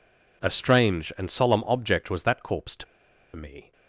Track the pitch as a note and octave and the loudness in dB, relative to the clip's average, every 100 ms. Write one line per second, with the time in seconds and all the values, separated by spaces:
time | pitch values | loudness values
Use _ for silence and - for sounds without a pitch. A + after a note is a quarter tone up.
0 | _ _ _ _ F#2+ - - B2+ A2+ F2 | _ _ _ _ -2 -2 4 4 4 0
1 | D#2 - F#2+ - B2 A2 A2 B2 G#2+ F2 | -6 -8 -6 0 2 2 2 -2 0 -2
2 | - F2+ - B2 - F2+ - - - _ | 0 -2 -2 -2 -4 -6 -6 -14 -14 _
3 | _ _ _ E2 D2 C#2 - _ | _ _ _ -16 -14 -18 -20 _